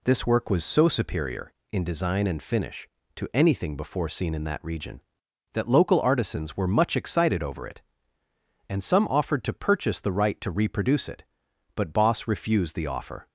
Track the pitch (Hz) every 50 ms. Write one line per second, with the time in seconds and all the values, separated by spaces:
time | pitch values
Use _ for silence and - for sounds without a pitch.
0 | _ 127 127 - - 120 120 120 - - 101 87 - - - 151 160 170 - -
1 | - - - 85 73 65 60 50 50 - _ _ _ _ - 98 87 85 85 73
2 | 92 87 92 98 104 98 82 73 - - 120 110 85 58 - - - _ _ _
3 | _ _ _ - - - - 131 156 170 127 - - 78 73 69 78 - - 95
4 | 85 78 - - 92 82 80 78 78 78 76 - - 82 82 78 - - 53 -
5 | _ _ _ _ _ _ _ _ _ _ - 113 95 104 123 147 180 - 190 147
6 | - 120 135 127 104 - - 80 78 76 - - 95 90 98 135 170 - - 123
7 | - - - 170 170 165 104 82 76 71 67 - 62 55 - - _ _ _ _
8 | _ _ _ _ _ _ _ _ _ _ _ _ _ - 98 101 - - - 196
9 | 220 - - 147 143 - 156 127 - - 104 _ - - 202 - - 113 92 -
10 | - 104 90 98 104 107 - _ - 98 82 98 107 104 - - 95 113 143 139
11 | - - - - - _ _ _ _ _ _ _ _ _ _ - 104 80 80 107
12 | 107 113 117 - - - 107 - - 107 110 104 90 80 - 87 78 71 65 62
13 | - - 58 50 - _